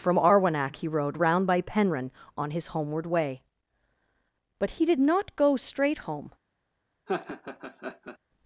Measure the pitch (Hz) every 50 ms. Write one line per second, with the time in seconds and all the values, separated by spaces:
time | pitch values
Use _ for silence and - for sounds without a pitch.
0 | - 185 175 180 151 175 202 202 185 180 156 147 139 135 - - - 160 156 151
1 | 143 143 147 156 165 165 170 185 190 185 180 180 175 - - 214 208 190 160 127
2 | 131 127 _ - - - _ - 147 151 147 170 - - - 160 151 147 151 160
3 | 165 170 175 170 156 139 131 127 _ _ _ _ _ _ _ _ _ _ _ _
4 | _ _ _ _ _ _ _ _ _ _ _ _ 202 196 - - 320 311 349 254
5 | 269 294 339 381 - - _ - 285 285 277 247 - - - - 277 285 302 -
6 | - - 151 147 135 - - _ _ _ _ _ _ _ _ _ _ _ _ _
7 | _ - - - - - 139 - _ 139 135 _ - 127 - _ - 127 - _
8 | _ 127 120 _ _ _ _ _ _